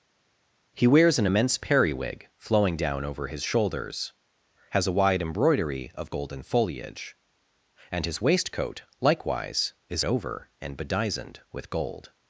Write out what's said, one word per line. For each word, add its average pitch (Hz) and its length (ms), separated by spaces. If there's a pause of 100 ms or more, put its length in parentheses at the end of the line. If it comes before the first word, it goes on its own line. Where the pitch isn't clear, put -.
(760)
He 123 120
wears 156 300
an 104 80
immense 101 340
periwig, 71 680 (100)
flowing 101 380
down 71 280
over 71 220
his 73 160
shoulders. 76 680 (580)
Has 95 180
a 92 40
wide 95 300
embroidery 82 720
of 78 140
golden 69 340
foliage; 69 760 (720)
and 87 140
his 85 160
waistcoat, 104 600 (180)
likewise, 65 720 (160)
is 73 160
over 73 460 (100)
and 71 160
bedizened 90 760
with 64 180
gold. - 400 (200)